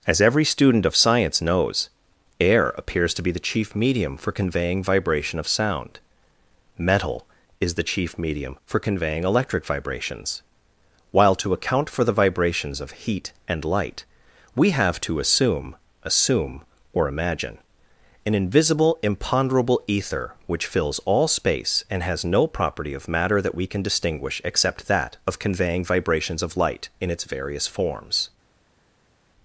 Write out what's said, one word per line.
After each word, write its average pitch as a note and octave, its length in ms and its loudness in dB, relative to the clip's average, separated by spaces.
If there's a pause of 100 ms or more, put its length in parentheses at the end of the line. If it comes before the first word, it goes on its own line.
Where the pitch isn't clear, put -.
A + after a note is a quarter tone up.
As - 120 2
every B2+ 260 6
student A#2+ 420 4
of D#2 80 0
science A2+ 480 2
knows, D#2+ 460 0 (500)
air F2+ 360 4
appears - 380 -2
to - 80 -6
be F2 80 -2
the F2 100 -4
chief - 360 -4
medium G#2+ 420 0
for - 140 -4
conveying F2+ 520 0
vibration F2 540 0
of D2+ 100 -4
sound, F#2+ 520 -4 (760)
metal F2 520 0 (320)
is F2 160 -2
the E2+ 80 -2
chief - 340 -4
medium D2 480 -4
for - 140 -2
conveying E2 440 -2
electric G2 400 0
vibrations, C2+ 760 -6 (680)
while F#2+ 240 6
to F#2+ 180 -2
account C3 340 -2
for - 160 -2
the A2+ 80 4
vibrations F2 720 0
of C2+ 100 -10
heat - 420 -6 (140)
and D#2+ 160 -4
light D#2+ 420 -4 (500)
we F3+ 160 4
have G#2 280 0
to D#2 200 -2
assume C#2 560 0 (260)
assume - 600 -2 (300)
(or E2 140 2
imagine) D2 520 -4 (680)
an A2 80 0
invisible, D#3 720 2
imponderable B2+ 840 2
ether E2 460 -4 (140)
which E2+ 180 -2
fills D2 400 -2
all B2 220 2
space - 640 -2
and F#2+ 100 -2
has E2+ 240 -4
no G2+ 220 4
property D2 480 -4
of C#2 120 -10
matter F2+ 320 2
that F#2+ 160 -2
we F#2 120 -2
can G2 160 -4
distinguish D#2 600 -4
except - 440 -2
that F2 300 0 (100)
of F2+ 120 -4
conveying F2+ 460 0
vibrations E2+ 560 0
of F2 160 -4
light E2 320 -2 (100)
in F2+ 120 -2
its E2+ 120 -4
various C#2 440 -6
forms. - 640 -4 (1120)